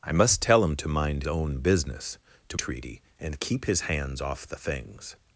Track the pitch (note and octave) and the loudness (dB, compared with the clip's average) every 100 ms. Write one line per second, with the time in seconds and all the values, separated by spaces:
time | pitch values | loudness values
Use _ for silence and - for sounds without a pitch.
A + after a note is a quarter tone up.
0 | - D#2+ A2 - - A2+ F2+ D2 D#2 D2+ | 0 4 6 4 6 6 6 0 0 0
1 | D2+ C#2+ D2+ D#2+ D#2 C2+ C#2 F#2+ B1+ - | 0 0 -2 -2 -2 0 4 4 2 -6
2 | - - _ - _ - - B1 B1 A1+ | -10 -12 _ -20 _ -6 -4 -8 -10 -14
3 | _ _ D#2+ D2+ - C3 - F#2 - D2+ | _ _ -8 -6 -2 -2 0 0 0 -2
4 | C2+ C2+ C#2 C2+ - - - C#2 G1+ - | -4 -4 -4 -6 -8 -6 -4 -6 -8 -16
5 | - - _ | -16 -18 _